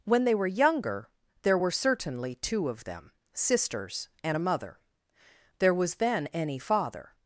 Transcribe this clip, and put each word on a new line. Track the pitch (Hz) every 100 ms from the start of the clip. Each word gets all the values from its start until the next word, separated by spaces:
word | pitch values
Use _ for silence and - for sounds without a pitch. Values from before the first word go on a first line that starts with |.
When | - 240
they | 247
were | 214 185
younger | 190 294 320 117 101 - _ _ _
there | 196
were | 190 180
certainly | - 269 254 156 123 127
two | 123 - 220 147
of | 113
them, | - 85 73 _ _
sisters, | - - 247 - 107 98 - - _
and | 160
a | 156
mother. | 180 160 98 - _ _ _ _ - _ _ _
There | 185
was | 180 180
then | - 233 214 147
any | 170 156 135
father. | - 214 139 78 - _